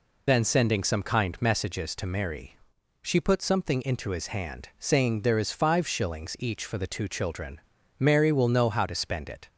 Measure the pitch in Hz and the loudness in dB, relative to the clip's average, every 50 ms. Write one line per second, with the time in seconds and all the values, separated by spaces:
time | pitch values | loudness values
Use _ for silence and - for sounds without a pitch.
0 | _ _ _ _ _ - 131 120 113 - - 135 120 110 113 98 95 - 113 101 | _ _ _ _ _ 4 4 4 4 4 4 4 4 4 2 2 2 0 0 -2
1 | 95 - 123 113 101 90 - - 120 117 107 - - 95 - - 82 - - - | 0 2 2 2 2 2 -2 0 0 2 2 2 -2 -4 -4 -6 -6 -6 -6 -6
2 | - 92 90 101 101 87 78 69 - - - _ - _ _ _ _ _ _ _ | -6 -4 -2 -2 -2 -4 -6 -8 -10 -16 -20 _ -20 _ _ _ _ _ _ _
3 | - - - 175 - - 190 - - - 190 190 - - 143 127 117 135 127 - | -8 -2 -2 0 2 2 2 2 2 0 0 0 2 0 -2 -2 0 -2 -2 -2
4 | - 107 92 85 - - - 104 87 78 67 62 64 - _ _ - - 151 139 | -2 -4 -4 -4 -4 -4 -6 -6 -6 -6 -8 -12 -16 -18 _ _ 0 2 2 4
5 | 131 120 113 107 101 123 113 110 104 - - - 160 156 165 175 160 - - - | 4 2 0 0 2 2 2 2 0 -2 -2 0 2 2 2 2 0 -2 -4 -2
6 | 110 87 82 80 80 - - - 127 120 104 - - - - 98 92 - - - | -2 -4 -4 -6 -8 -10 -8 -6 -6 -6 -6 -6 -8 -8 -4 -4 -4 -6 -4 -6
7 | 110 95 - - 104 87 78 - 78 69 69 - _ _ _ _ _ _ _ _ | -6 -6 -4 -4 -4 -4 -4 -6 -10 -10 -12 -16 _ _ _ _ _ _ _ _
8 | 131 147 147 151 151 156 151 135 123 120 120 127 120 113 101 113 98 - 92 - | 2 4 4 4 4 4 4 4 2 4 4 4 2 2 2 0 -2 -2 -4 -8
9 | - _ - 80 71 65 58 - - - _ | -6 _ -6 -6 -6 -10 -12 -14 -16 -20 _